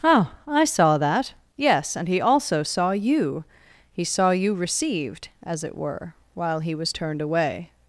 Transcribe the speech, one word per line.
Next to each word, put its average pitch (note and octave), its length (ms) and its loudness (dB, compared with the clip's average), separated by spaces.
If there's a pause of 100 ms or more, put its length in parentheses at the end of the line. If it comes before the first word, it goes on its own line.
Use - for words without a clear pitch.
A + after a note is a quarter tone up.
"Oh C#4+ 280 6 (160)
I D4+ 180 4
saw D#3 320 4
that." D#3 360 0 (240)
"Yes, A3+ 380 2
and D#3+ 120 -4
he F3+ 120 0
also F#3+ 440 2
saw F3+ 260 -2
you. G3 560 -2 (460)
He F3 120 -6
saw F#3 280 2
you F#3+ 240 0
received, F3 760 -4 (140)
as D#3+ 200 -6
it - 140 -10
were, D3+ 380 -8 (180)
while E3 260 -4
he D#3+ 140 -4
was D#3+ 180 -4
turned D#3 300 -4
away." D3+ 500 -2 (180)